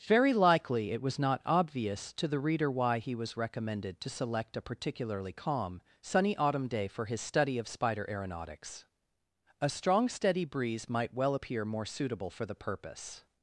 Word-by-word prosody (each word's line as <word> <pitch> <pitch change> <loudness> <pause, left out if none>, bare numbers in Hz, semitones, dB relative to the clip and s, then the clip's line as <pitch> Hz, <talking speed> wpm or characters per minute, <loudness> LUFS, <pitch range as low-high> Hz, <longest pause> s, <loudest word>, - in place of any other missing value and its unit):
Very 245 +6 +7
likely 160 - +5
it 115 - -3
was 135 +1 -2
not 135 -2 +2
obvious 135 - +1
to 170 - -1
the 145 -2 0
reader 155 0 +2
why 125 -2 +2
he 115 +3 -5
was 115 -1 -5
recommended 110 -5 -4
to 135 - -5
select 115 -3 -3
a - - -3
particularly 110 -8 -5
calm, 90 0 -3 0.2
sunny 200 +2 +3
autumn 145 -3 +2
day 110 -5 -2
for 115 +4 -5
his 115 -1 -4
study 140 0 +2
of 115 - -5
spider 110 -2 -1
aeronautics; 95 -5 -8 0.8
a 145 - +3
strong 190 - +3
steady 185 -6 +2
breeze 120 -7 -3
might 115 -1 -1
well 135 +3 +2
appear 125 -5 -3
more 110 0 -3
suitable 115 - -4
for - - -6
the - - -8
purpose. - - -9
120 Hz, 175 wpm, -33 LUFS, 110-145 Hz, 0.8 s, Very